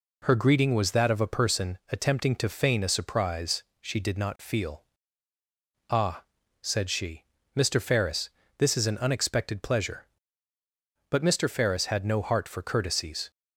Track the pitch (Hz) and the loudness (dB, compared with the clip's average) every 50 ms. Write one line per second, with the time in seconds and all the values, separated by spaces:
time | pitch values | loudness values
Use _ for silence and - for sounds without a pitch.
0 | _ _ _ _ - - 127 110 107 131 147 135 139 139 127 107 101 - - 117 | _ _ _ _ 2 2 2 4 6 4 6 6 4 4 4 2 2 2 2 2
1 | 117 117 110 104 110 101 - - 123 107 - - 95 90 92 - _ - - - | 4 4 2 2 0 -2 2 0 2 2 0 -2 -2 -4 -6 -10 _ -8 -8 -2
2 | - 143 139 127 - 139 123 - - 110 - - - 139 127 110 95 90 - - | 0 0 0 2 0 0 0 0 -2 -4 -2 0 0 0 2 0 0 -2 -2 -4
3 | 92 - - 113 98 90 85 82 85 85 - - _ _ _ _ - - - 110 | -4 -2 -2 0 0 0 -2 -4 -4 -4 -6 -6 _ _ _ _ -12 -6 -4 -2
4 | 92 107 95 101 101 98 107 - - - - 110 95 76 73 - _ _ _ _ | -2 -2 -2 -2 -4 -4 -4 -8 -6 -4 -2 -2 -2 -4 -8 -12 _ _ _ _
5 | _ _ _ _ _ _ _ _ _ _ _ _ _ _ _ _ _ _ 120 113 | _ _ _ _ _ _ _ _ _ _ _ _ _ _ _ _ _ _ 2 2
6 | 107 92 78 - _ _ _ _ _ _ _ _ - - - 110 98 92 - - | 2 2 -2 -6 _ _ _ _ _ _ _ _ -8 -4 -2 -2 -2 -2 -4 -4
7 | 95 85 82 - _ _ _ _ _ _ _ 139 135 - - 120 - - 123 113 | -4 -6 -10 -12 _ _ _ _ _ _ _ 0 0 2 2 0 2 2 2 2
8 | 101 78 - - - - _ _ _ _ _ - 147 139 - 123 107 113 107 101 | 2 0 -2 -6 -6 -8 _ _ _ _ _ 0 0 2 2 0 0 -2 -2 0
9 | 123 131 139 107 - - - 120 - - 107 98 - - 131 113 92 - - - | 0 -2 0 0 -2 0 0 -2 -2 -2 -8 -8 -2 0 0 0 0 -2 -8 -12
10 | - _ _ _ _ _ _ _ _ _ _ _ _ _ _ _ _ _ _ _ | -16 _ _ _ _ _ _ _ _ _ _ _ _ _ _ _ _ _ _ _
11 | _ _ - 139 151 175 170 - - 135 - - 120 101 92 90 - - 110 101 | _ _ 0 2 4 2 2 2 0 -2 0 2 2 2 2 0 0 -2 -2 -2
12 | 95 107 110 107 95 - 117 107 - - - - - - - 120 92 85 - - | 0 0 0 0 0 0 0 0 -2 -4 -10 -10 -6 -2 -2 -2 0 0 -4 -4
13 | - 78 73 - - - _ _ _ _ _ | -4 -6 -8 -8 -10 -10 _ _ _ _ _